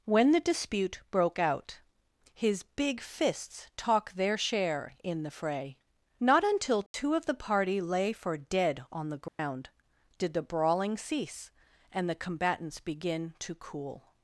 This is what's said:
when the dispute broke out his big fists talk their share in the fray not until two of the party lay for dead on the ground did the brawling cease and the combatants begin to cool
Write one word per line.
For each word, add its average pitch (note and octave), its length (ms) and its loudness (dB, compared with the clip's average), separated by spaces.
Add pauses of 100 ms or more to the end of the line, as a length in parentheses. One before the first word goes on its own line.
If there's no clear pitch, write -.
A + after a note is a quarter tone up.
when A3+ 260 8
the E4+ 80 8
dispute - 600 0 (120)
broke F3 260 4
out D#3 420 0 (540)
his G#3 300 0
big C#4 380 -2
fists - 760 -4
talk A3 360 0
their F#3+ 220 0
share F3+ 680 -2
in E3 180 -4
the D3+ 80 -6
fray C#3 480 -6 (440)
not C#4 200 6
until G4 400 2
two D4 340 -2
of D#4 100 -2
the D4 80 -2
party G3 480 0
lay F#3 320 0
for E3 240 -4
dead D3 560 0
on D#3 160 -4
the D3 80 -6
ground C#3 500 -6 (500)
did E3+ 140 -2
the E3 100 0
brawling E3+ 540 2
cease - 560 -6 (400)
and F3+ 160 -2
the D#3+ 80 -2
combatants F3 640 -4
begin D#3+ 600 -4
to - 160 -10
cool - 580 -12 (100)